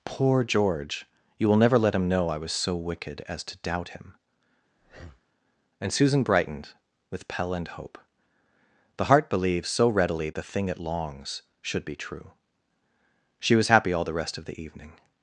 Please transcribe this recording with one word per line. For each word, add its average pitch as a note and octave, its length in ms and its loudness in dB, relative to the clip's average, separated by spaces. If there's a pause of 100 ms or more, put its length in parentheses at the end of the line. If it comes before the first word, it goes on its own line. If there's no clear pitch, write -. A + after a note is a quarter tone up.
Poor C3 380 2
George! F#2+ 640 0 (320)
you A2 100 2
will G#2 100 6
never A#2+ 220 6
let A2 160 4
him F#2 120 2
know F2+ 220 2
I D#2 80 -2
was D#2+ 140 -8
so - 240 -4
wicked E2+ 520 -8
as E2 180 -10
to - 140 -14
doubt F2 300 -4
him." - 240 -20 (1700)
And G2 100 -6
Susan C#3 320 2
brightened E2+ 460 0 (420)
with - 180 -12
pell F2+ 260 -4
and F2 120 -4
hope. - 300 -14 (1000)
The F#2+ 80 0
heart C#3+ 240 6
believes F#2 400 0
so A#2+ 180 2
readily E2+ 400 0
the E2 140 -8
thing G2 260 -4
it F2+ 140 -6
longs D#2+ 640 -8 (180)
should - 240 -6
be D2 100 -10
true. - 360 -12 (1080)
She - 140 2
was A2 140 4
happy A2 260 6
all E2+ 140 0
the D#2+ 80 -6
rest D#2+ 240 -6
of E2 80 -14
the - 160 -12
evening. D#2 320 -16 (300)